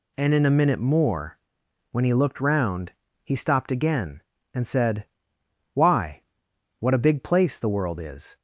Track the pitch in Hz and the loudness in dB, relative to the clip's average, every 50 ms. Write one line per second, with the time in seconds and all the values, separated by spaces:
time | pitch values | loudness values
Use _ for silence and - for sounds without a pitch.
0 | _ _ _ - 143 143 151 151 147 143 143 147 147 143 127 78 110 131 147 160 | _ _ _ -2 0 2 2 4 4 4 4 4 4 2 0 0 0 0 2 2
1 | 160 120 90 78 73 78 - _ _ _ _ _ _ _ _ _ _ _ - 123 | 2 2 0 -2 -6 -8 -14 _ _ _ _ _ _ _ _ _ _ _ -4 0
2 | 127 123 123 123 143 139 - - 135 143 151 151 131 101 92 90 92 - _ _ | 0 2 2 2 2 0 -2 -2 -2 0 2 2 0 0 -2 -4 -6 -8 _ _
3 | _ _ _ _ _ - 139 127 - - 143 131 - - 131 127 143 160 160 131 | _ _ _ _ _ -4 -4 -2 0 0 0 0 0 -4 -4 -2 0 0 0 -2
4 | 95 76 71 78 _ _ _ _ _ _ _ 127 120 - - 131 120 113 107 107 | -4 -6 -10 -16 _ _ _ _ _ _ _ -6 -4 -2 0 0 0 0 -2 -4
5 | - _ _ _ _ _ _ _ _ _ _ _ _ _ _ 135 151 175 170 120 | -8 _ _ _ _ _ _ _ _ _ _ _ _ _ _ 2 2 4 4 2
6 | 87 78 71 _ _ _ _ _ _ _ _ _ _ _ _ _ 113 123 131 123 | -2 -4 -10 _ _ _ _ _ _ _ _ _ _ _ _ _ -2 0 0 2
7 | 117 156 151 139 - - 175 185 190 147 - - - 107 101 101 92 87 85 80 | 2 2 2 0 -2 0 2 2 2 0 -2 -4 -4 -2 -2 -2 -2 -4 -4 -6
8 | 80 76 67 69 - - - _ | -8 -10 -12 -14 -16 -18 -18 _